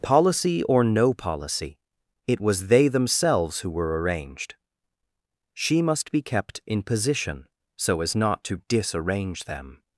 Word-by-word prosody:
Policy 170 +5 +3
or 125 -2 +4
no 115 +3 +4
policy, 80 -10 -5 0.5
it 125 -4 0
was 100 -2 0
they 120 +6 +7
themselves 130 - +2
who 95 - -6
were 80 -1 -3
arranged. 75 -6 -5 1.0
She 160 +2 +1
must 155 -3 -1
be 150 - 0
kept 105 -8 -4
in 105 -1 -2
position 105 - -2 0.3
so - - 0
as 85 - -1
not 110 -1 0
to 100 - -5
DISarrange 95 -5 -2
them. 70 -3 -12
105 Hz, 140 wpm, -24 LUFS, 85-130 Hz, 1.0 s, they